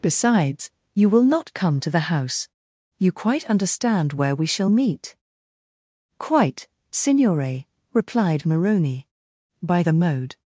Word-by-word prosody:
Besides, 170 -5 +1 0.2
you 205 +1 +5
will 230 +3 +5
not 315 +5 +1
come 165 -7 0
to 155 +4 -5
the 170 +1 0
house. 135 -5 -2 0.5
You 185 -1 +3
quite 240 - -3
understand 195 -5 0
where 140 -1 0
we 160 +3 -2
shall 195 +4 0
meet?" 270 - 0 1.0
"Quite, 315 -1 0 0.2
signore," 165 - +1 0.3
replied 205 -10 0
Moroni. 160 -5 0 0.6
By 175 0 +1
the 165 -2 +2
mode 150 -6 -1
175 Hz, 125 wpm, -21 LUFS, 150-225 Hz, 1.0 s, you